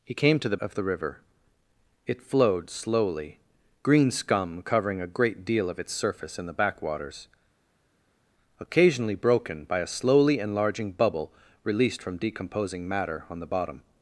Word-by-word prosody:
He 125 - -9
came 150 +4 +5
to - - -2
the 100 - 0
of 105 - -7
the 105 - -2
river. 95 -2 -4 0.8
It - - -4
flowed 85 -2 +2
slowly, 95 -10 -2 0.4
green 140 -2 +6
scum 90 -5 -1
covering 100 -3 0
a 90 - -6
great 95 -2 0
deal 110 -5 +1
of 90 - -9
its - - -6
surface - - -4
in 90 - -8
the 85 - -10
backwaters, 75 0 -3 1.3
occasionally 140 - +4
broken 95 -7 +1
by 90 +3 -1
a 85 - -3
slowly 140 +3 +5
enlarging 105 0 -2
bubble 90 - 0 0.3
released 110 +1 +1
from 90 -1 -7
decomposing 95 -2 -5
matter 95 -5 -3
on 85 0 -10
the 85 - -9
bottom. 80 -4 -4
100 Hz, 155 wpm, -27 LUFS, 90-115 Hz, 1.3 s, green